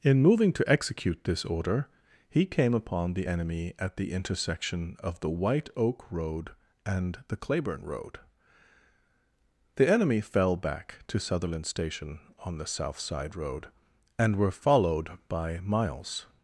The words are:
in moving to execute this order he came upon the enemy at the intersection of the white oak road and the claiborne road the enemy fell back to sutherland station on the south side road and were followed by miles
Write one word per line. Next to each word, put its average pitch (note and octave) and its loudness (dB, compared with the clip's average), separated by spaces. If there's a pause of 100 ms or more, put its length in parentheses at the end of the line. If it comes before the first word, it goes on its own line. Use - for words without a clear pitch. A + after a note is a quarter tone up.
in C3+ 6
moving G#3+ 8
to - 0
execute - 0
this F2 -2
order F2 0 (400)
he F#3 2
came B2 2
upon F2+ 0
the F#2 -2
enemy E2+ -2
at F#2+ -4
the F#2+ -4
intersection F2 -4
of F2 -6
the D#2+ -2
white G#2 -2
oak A#2 -2
road D#2+ -6 (360)
and F#2 -2
the G#2 -4
claiborne C3+ -4
road - -10 (1500)
the C3+ 6
enemy E3+ 4
fell F#2 2
back - -6
to G#2 -2
sutherland E2+ -2
station D#2 -6 (180)
on E2+ -8
the D2+ -8
south C#2+ -6
side D2 -8
road C#2+ -8 (500)
and A2 4
were G2 4
followed F2 2 (100)
by E2 -4
miles G#2 -2 (180)